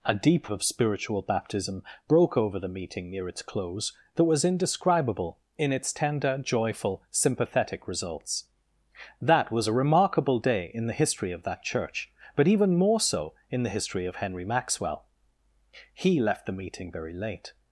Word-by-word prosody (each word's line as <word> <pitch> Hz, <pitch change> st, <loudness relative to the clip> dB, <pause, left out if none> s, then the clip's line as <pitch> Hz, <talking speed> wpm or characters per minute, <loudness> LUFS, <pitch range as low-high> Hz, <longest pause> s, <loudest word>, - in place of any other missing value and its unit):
A -, -, +2 dB
deep 150 Hz, +3 st, +3 dB
of 105 Hz, -1 st, -4 dB
spiritual 105 Hz, -3 st, +1 dB
baptism 95 Hz, -2 st, -3 dB, 0.2 s
broke 165 Hz, +3 st, +6 dB
over 105 Hz, -3 st, +1 dB
the 95 Hz, -, -6 dB
meeting 90 Hz, -1 st, -9 dB
near 95 Hz, -2 st, -6 dB
its -, -, -8 dB
close 100 Hz, +1 st, -5 dB, 0.2 s
that 165 Hz, -, +5 dB
was 160 Hz, -2 st, +4 dB
indescribable 175 Hz, -, +1 dB, 0.2 s
in 145 Hz, -3 st, 0 dB
its 130 Hz, -, -1 dB
tender, 145 Hz, -3 st, 0 dB
joyful, 115 Hz, -6 st, -1 dB
sympathetic -, -, +1 dB
results. -, -, -4 dB, 0.8 s
That -, -, +5 dB
was 115 Hz, -1 st, +1 dB
a 110 Hz, -, +1 dB
remarkable 145 Hz, -1 st, +4 dB
day 105 Hz, -8 st, 0 dB
in 115 Hz, 0 st, -4 dB
the 115 Hz, -, -4 dB
history 145 Hz, -11 st, +1 dB
of 85 Hz, -1 st, -9 dB
that -, -, -5 dB
church, -, -, -4 dB, 0.2 s
but 145 Hz, +4 st, +5 dB
even 205 Hz, -3 st, +5 dB
more 210 Hz, +5 st, +5 dB
so 220 Hz, -, +1 dB, 0.2 s
in 125 Hz, -1 st, -1 dB
the 120 Hz, -, -1 dB
history 95 Hz, -3 st, -3 dB
of 90 Hz, -, -8 dB
Henry 90 Hz, -3 st, -5 dB
Maxwell. 120 Hz, +6 st, -2 dB, 0.9 s
He 185 Hz, -5 st, +3 dB
left 110 Hz, -, 0 dB
the -, -, -3 dB
meeting 95 Hz, -1 st, -9 dB
very 80 Hz, +1 st, -9 dB
late. 105 Hz, +2 st, -8 dB
115 Hz, 165 wpm, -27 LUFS, 95-150 Hz, 0.9 s, broke